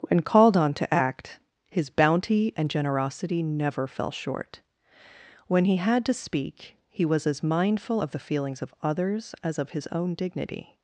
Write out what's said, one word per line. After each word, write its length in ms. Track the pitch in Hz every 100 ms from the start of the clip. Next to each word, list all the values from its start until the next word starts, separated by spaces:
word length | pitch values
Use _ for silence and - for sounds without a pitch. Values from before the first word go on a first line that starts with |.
| -
When 120 | 170
called 360 | - 214 226 185
on 160 | 151
to 200 | - -
act, 460 | 156 131 - - - _ _ _
his 200 | 185 147
bounty 600 | - 156 175 - 214 220 -
and 140 | 160
generosity 720 | 151 143 139 135 - 170 170
never 440 | 160 151 147 - 135
fell 260 | - -
short. 500 | - - - - - _ _ _ _ - - - - _
When 180 | 180
he 140 | 185 185
had 260 | 190 247 233
to 80 |
speak, 640 | 247 - 151 135 - - _ _
he 160 | - 165
was 200 | 156 151
as 180 | 143
mindful 580 | 156 165 190 214 - 226
of 120 | 151
the 80 | 135
feelings 420 | - 147 139 131
of 120 | 127 _
others 540 | 151 151 185 214 - -
as 160 | 165 156
of 120 | 143
his 160 | 156 -
own 260 | 165 180
dignity. 600 | 170 180 151 - - - _